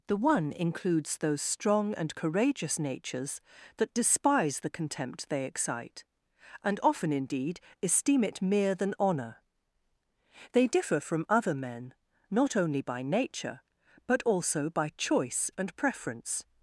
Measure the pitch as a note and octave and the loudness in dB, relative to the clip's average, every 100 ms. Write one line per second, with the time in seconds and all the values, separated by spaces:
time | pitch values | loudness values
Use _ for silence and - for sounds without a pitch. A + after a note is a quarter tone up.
0 | - G3+ A#3+ B3+ D3+ - E3+ E3 F#3 E3 | 0 2 4 2 0 0 -2 0 0 0
1 | D3 - D#3 D3 - - G#3+ G#3 G#3 G#3 | 0 -2 0 0 -2 -2 2 2 0 -4
2 | D#3 - D#3+ F3+ C4 C4+ D#3+ - D3 B2+ | -4 -2 -2 2 2 0 -4 -2 -2 -4
3 | - B2+ C#3 - _ - - - A3 A#3 | -6 -6 -6 -8 _ -20 -20 -4 0 2
4 | A#3 - C#4+ C#4+ D#3 - D#3 - D#3 - | 2 4 4 4 2 -2 -6 -6 -6 -4
5 | B2+ - - C#3+ C3 - - A#2+ - - | -6 -8 -6 -4 -4 -4 -4 -4 -8 -18
6 | - _ _ _ - - G#3 G#3 D4+ - | -20 _ _ _ -20 -4 -2 2 2 4
7 | E3 C#3 C3+ C3+ C#3 F3+ - - F3 - | 0 0 0 -2 -2 -6 -14 -6 0 2
8 | - C#4 G3+ - F#3 G3+ G3 F#3+ G3 - | 4 4 2 0 0 2 2 0 -2 2
9 | G3 D#3 A#2 - _ _ _ _ _ _ | 0 0 -4 -12 _ _ _ _ _ _
10 | _ _ _ - - A#3+ B3+ F4+ - D#3 | _ _ _ -20 0 2 4 2 0 -2
11 | - D#3+ E3 A3 G#3 C#3 B2+ A#2+ B2+ _ | 0 -4 2 2 2 -4 -6 -10 -14 _
12 | _ _ _ G3+ C#4 G#3+ E3+ C#3 C#3 B2 | _ _ _ 2 2 2 2 0 -2 -6
13 | C3 G3 C4 - A#2+ B2 _ _ _ - | -2 -2 -2 -6 -10 -12 _ _ _ -20
14 | - B3+ - F#3 - D#3 D3 E3 D3+ - | -2 0 2 0 0 -2 0 0 -2 -4
15 | - C#4+ B2 - - - F#3+ - C#4 - | 0 2 2 -4 -6 -6 -8 -2 -2 -2
16 | - A#2 - - - _ | -8 -8 -8 -10 -10 _